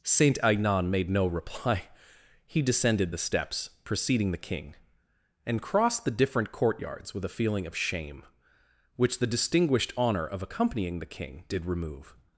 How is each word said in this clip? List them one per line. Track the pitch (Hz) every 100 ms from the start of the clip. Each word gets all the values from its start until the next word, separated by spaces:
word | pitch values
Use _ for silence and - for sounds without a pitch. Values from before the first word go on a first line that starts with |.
Saint | - - 147 127
Aignan | 113 107 104 95 90
made | 95 90
no | 98 92
reply; | 85 - - 127 95 - - - - - -
he | _ 160
descended | 127 120 123 107 90
the | 85
steps, | - 85 73 - - _
preceding | - 104 - 123 98
the | 85
king, | - 80 71 - _ _ _ _ _ _
and | - 117
crossed | - 196 233 -
the | -
different | 110 131 120 110
courtyards | - 117 - 78 69 -
with | 101
a | 95
feeling | - 110 104 85
of | -
shame, | - 87 76 69 - _ _ _ _ _ _ -
which | 120 -
the | 120
distinguished | 117 - 170 165 123 - -
honor | 120 98
of | 80 95
accompanying | 95 - 233 117 90 85
the |
king | 82 - 71 67 -
did | 95
remove. | 82 87 80 69 69 - _